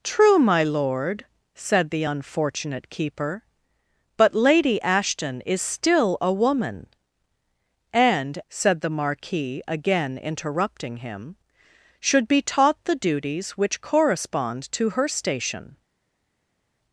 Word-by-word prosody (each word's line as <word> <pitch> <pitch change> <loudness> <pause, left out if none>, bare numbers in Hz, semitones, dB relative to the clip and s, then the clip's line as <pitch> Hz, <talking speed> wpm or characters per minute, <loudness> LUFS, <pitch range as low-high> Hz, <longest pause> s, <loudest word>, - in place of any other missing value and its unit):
"True, 425 -5 +6
my 180 - +5
lord," 150 +4 -2 0.3
said 180 -7 0
the 160 -1 -2
unfortunate 145 -1 -4
Keeper; 150 - -6 0.7
"but 220 -2 +5
Lady 270 0 +4
Ashton 165 -9 -1
is 185 0 -2
still 315 - +2
a 180 +1 +2
woman," 240 +6 -1 1.1
"And," 230 - +2
said 195 -6 +1
the 165 - -3
Marquis, 145 -1 -4
again 160 -4 -1
interrupting 155 - -5
him, 120 - -12 0.6
"should 275 -4 +3
be 280 +4 +4
taught 280 +2 +2
the 345 - +1
duties 160 - -4
which 200 0 -1
correspond 160 - -1
to 225 -1 0
her 260 +6 -1
station. - - -4
175 Hz, 110 wpm, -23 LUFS, 145-230 Hz, 1.1 s, True